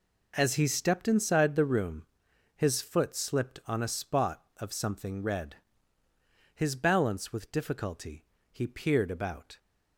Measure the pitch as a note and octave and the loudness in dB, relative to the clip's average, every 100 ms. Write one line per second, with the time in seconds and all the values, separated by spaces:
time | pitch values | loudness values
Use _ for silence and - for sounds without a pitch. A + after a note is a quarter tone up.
0 | _ _ _ - C#3 D3 D3 - - F3+ | _ _ _ 0 2 4 0 2 0 0
1 | - A3 - D#3+ D3+ D3 D3 A#2+ F2+ D#2 | 2 2 4 4 4 4 2 2 0 -6
2 | - _ _ _ _ _ D3+ C3 - F3 | -14 _ _ _ _ _ 0 2 0 0
3 | C3+ - - C#3 B2+ - - A2+ A#2 - | 0 -4 -2 0 -2 -8 -6 -4 -2 -6
4 | - C#3+ G#2+ D#2 _ - G2+ - A2 G2 | -2 0 0 -4 _ -12 -10 -4 -4 -4
5 | G2 G2 G#2 G2 D2+ - _ _ _ _ | -6 -6 -4 -4 -6 -16 _ _ _ _
6 | _ _ _ _ _ _ D#3 C3+ E3 F#3+ | _ _ _ _ _ _ -4 0 2 4
7 | C3 G2 - A2+ - D3+ - C3+ G#2 F2 | 2 0 -6 -8 -4 -6 -4 -4 -4 -6
8 | D#2 D2 _ _ _ - A#2+ - E3 C#3+ | -12 -14 _ _ _ -6 -6 -4 2 2
9 | F2+ F2+ G2 C#2+ _ - _ _ _ | 2 -4 -6 -8 _ -20 _ _ _